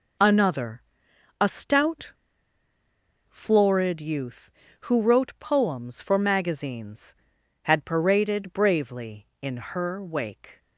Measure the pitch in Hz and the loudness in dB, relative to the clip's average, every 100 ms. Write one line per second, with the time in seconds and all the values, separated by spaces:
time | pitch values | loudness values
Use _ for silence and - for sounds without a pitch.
0 | _ _ 208 208 196 147 120 113 _ _ | _ _ 4 4 2 0 -8 -10 _ _
1 | _ _ _ _ 208 - - 277 302 320 | _ _ _ _ -2 -2 0 2 2 -4
2 | - _ _ _ _ _ _ _ _ _ | -16 _ _ _ _ _ _ _ _ _
3 | _ _ _ - - 214 202 190 185 160 | _ _ _ -16 2 4 6 2 0 -4
4 | 151 147 123 - _ _ _ _ - 240 | -4 -4 -6 -12 _ _ _ _ -2 2
5 | 214 240 262 - - 285 208 131 120 - | 4 2 2 -10 -2 0 0 -2 -10 -12
6 | - 196 202 196 175 151 139 120 104 107 | -2 0 2 0 -2 -4 -6 -8 -12 -14
7 | - - _ _ _ _ - 156 - 165 | -16 -18 _ _ _ _ 2 2 2 0
8 | 175 202 208 208 196 - 202 170 135 123 | 2 2 0 -4 -6 0 2 2 -2 -8
9 | 113 104 _ _ 139 123 - 180 175 190 | -10 -12 _ _ -8 -8 -8 -6 -6 -6
10 | 185 156 110 95 - - _ | -6 -6 -6 -10 -20 -20 _